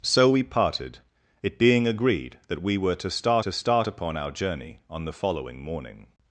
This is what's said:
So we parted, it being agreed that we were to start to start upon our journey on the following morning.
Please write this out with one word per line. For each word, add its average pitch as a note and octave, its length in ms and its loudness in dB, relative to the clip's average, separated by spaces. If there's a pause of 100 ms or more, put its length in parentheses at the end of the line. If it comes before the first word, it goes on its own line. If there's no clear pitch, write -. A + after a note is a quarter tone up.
So B2+ 280 4
we C3 100 4
parted, D#2+ 560 -2 (460)
it G2+ 160 -4
being A#2+ 260 6
agreed A2 640 -2
that E2 160 -6
we G2+ 120 0
were F#2 200 2
to F#2 160 -6
start A#2 340 0
to G#2 160 0
start A#2 340 0
upon E2 320 -6
our D2 140 -6
journey D#2 480 -6 (100)
on E2 160 -8
the D#2 80 -6
following C2+ 480 -4
morning. B1 460 -10 (220)